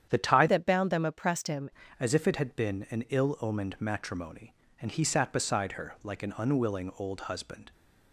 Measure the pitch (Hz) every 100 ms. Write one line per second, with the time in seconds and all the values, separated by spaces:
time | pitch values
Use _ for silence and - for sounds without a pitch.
0 | _ - - 131 156 180 180 185 190 170
1 | 160 - 185 175 - 143 139 - - -
2 | 123 151 196 - 131 - 110 98 110 113
3 | - 135 135 143 110 107 95 - 107 104
4 | - 90 82 - 110 _ _ _ 107 156
5 | 151 156 127 127 - 110 95 - - -
6 | 101 98 104 - 117 143 113 98 92 -
7 | 98 98 - 92 - - - _ _ _
8 | _